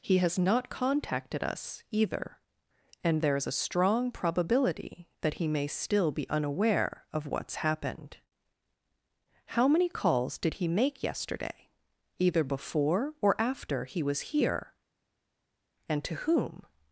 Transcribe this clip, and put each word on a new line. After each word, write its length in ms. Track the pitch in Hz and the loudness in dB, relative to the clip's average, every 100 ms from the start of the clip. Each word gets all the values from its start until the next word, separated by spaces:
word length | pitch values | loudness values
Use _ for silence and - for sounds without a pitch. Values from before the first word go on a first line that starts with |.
He 160 | - 185 | 4 4
has 200 | 180 185 | 4 2
not 300 | 180 240 - | 2 2 0
contacted 720 | - 254 285 - 131 - - | -2 0 0 0 -6 -4 -4
us, 400 | - - - - - | -4 -4 -10 -14 -6
either, 480 | 214 208 - - - _ _ _ _ _ - | 0 0 0 -6 -12 _ _ _ _ _ -2
and 180 | 170 156 | 0 2
there 140 | 151 | 2
is 100 | 139 | 0
a 160 | 135 - | -2 -4
strong 500 | - 180 190 226 247 | -2 2 2 2 0
probability 960 | - 170 170 170 247 240 - - - - _ | -2 0 0 2 2 2 -2 -10 -14 -20 _
that 140 | 156 | -2
he 120 | - 160 | 0 0
may 200 | 151 143 | 0 -2
still 440 | - - 208 165 | -6 0 2 2
be 160 | 151 - | 0 -2
unaware 800 | 151 147 143 220 160 101 - _ | 0 0 0 2 2 0 -4 _
of 140 | 156 147 | -6 -2
what's 340 | - - - | -4 -4 -4
happened." 560 | 156 156 139 - - - _ _ _ _ _ _ _ _ _ _ _ _ | -2 -2 -4 -6 -14 -20 _ _ _ _ _ _ _ _ _ _ _ _
"How 220 | - - 262 | -6 2 4
many 220 | 320 349 | 4 2
calls 500 | - 190 127 135 - | 2 2 2 0 -2
did 160 | 160 | -2
he 120 | - 170 | 0 0
make 360 | 175 277 - | 2 0 0
yesterday, 640 | - - - - 55 - _ _ _ _ _ _ | -6 -4 -6 -6 -6 -10 _ _ _ _ _ _
either 260 | 180 170 | 2 2
before 720 | 139 135 - 156 143 185 285 302 | 0 -4 -2 0 2 2 -2 0
or 160 | 202 - | 0 2
after 500 | 233 262 - 131 131 | 0 -4 -4 -4 -4
he 180 | 180 | -2
was 260 | 143 143 - | -2 -2 -2
here, 420 | 294 202 85 - _ _ _ _ _ _ _ _ _ _ _ - | 0 0 0 -6 _ _ _ _ _ _ _ _ _ _ _ -4
and 160 | 147 | -4
to 120 | - 151 - | -2 -6 0
whom?" 400 | 330 147 - - _ _ | 0 0 -8 -20 _ _